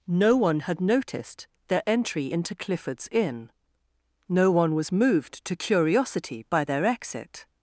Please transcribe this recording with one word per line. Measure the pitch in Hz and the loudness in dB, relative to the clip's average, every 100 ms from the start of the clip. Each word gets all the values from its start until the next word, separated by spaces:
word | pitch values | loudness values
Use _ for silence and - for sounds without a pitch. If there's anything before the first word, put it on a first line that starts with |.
| - | 0
No | 175 208 | 2 4
one | 262 190 151 | 4 4 0
had | 147 170 | -2 -2
noticed | 185 254 - - - - - _ _ | 2 0 0 -10 -10 -16 -20 _ _
their | 180 | -2
entry | - 226 233 160 135 | 0 0 0 -4 -2
into | 170 175 | -2 -4
Clifford's | 185 - 175 - 131 - | -8 -6 -4 -6 -8 -2
Inn; | 226 185 120 113 _ _ _ _ _ _ _ - | -2 -2 -4 -14 _ _ _ _ _ _ _ -2
no | 180 190 | 4 4
one | 170 165 | 4 2
was | 156 151 | 0 0
moved | 180 262 175 - - | 2 4 2 -2 -16
to | - 180 | -10 -8
curiosity | - 196 160 208 262 - - 113 - | 0 2 4 2 0 -6 -8 -14 -2
by | 165 | -2
their | 147 139 | 0 0
exit. | 196 240 - - - - - _ | 0 -2 -8 -10 -12 -18 -20 _